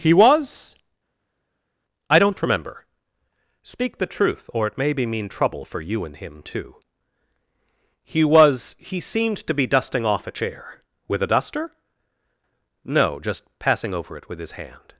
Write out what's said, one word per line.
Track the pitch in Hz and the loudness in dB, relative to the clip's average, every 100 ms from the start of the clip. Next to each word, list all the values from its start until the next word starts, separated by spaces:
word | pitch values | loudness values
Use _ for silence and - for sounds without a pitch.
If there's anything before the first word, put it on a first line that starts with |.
"He | 160 | 6
was, | 165 226 311 277 - - - _ _ _ _ _ _ _ _ _ _ _ _ _ | 8 8 6 0 -12 -18 -20 _ _ _ _ _ _ _ _ _ _ _ _ _
I | 160 | 4
don't | 202 - | 4 0
remember." | 135 95 76 - _ _ _ _ _ _ _ _ | 0 0 -2 -16 _ _ _ _ _ _ _ _
"Speak | - - 247 - | -18 -6 -6 -4
the | 185 | -8
truth, | - 190 - - | 0 0 0 -6
or | 113 107 | -2 -2
it | - | -2
may | 143 | -2
be | 139 | -2
mean | 120 113 101 | -4 -4 -8
trouble | - 135 71 67 | -2 -2 -2 -8
for | 90 | -10
you | 80 107 | -4 -4
and | 80 73 | -4 -8
him, | 87 73 | -14 -14
too." | - 113 69 - _ _ _ _ _ _ _ _ _ _ _ _ | -10 -10 -10 -20 _ _ _ _ _ _ _ _ _ _ _ _
"He | _ 160 | _ 0
was, | 156 156 151 127 - - | 6 8 8 4 -6 -10
he | - 185 | -8 -6
seemed | - 220 226 208 - | -4 -2 -2 -4 -4
to | |
be | 139 127 | -2 2
dusting | 139 - 127 113 | 0 0 -2 0
off | 101 - | -2 -4
a | |
chair." | - 107 - - - _ _ - | -6 -6 -6 -18 -20 _ _ -6
"With | 98 | -4
a | 92 | 0
duster?" | 113 - 294 320 _ _ _ _ _ _ _ _ _ _ _ | 0 0 -6 -8 _ _ _ _ _ _ _ _ _ _ _
"No; | - 151 95 73 | -4 0 0 -2
just | 85 98 _ _ | -6 -6 _ _
passing | - 120 107 90 | -2 0 -2 -6
over | 82 76 | -6 -14
it | - | -12
with | 85 | -10
his | 82 | -10
hand." | - 73 64 - | -12 -14 -16 -20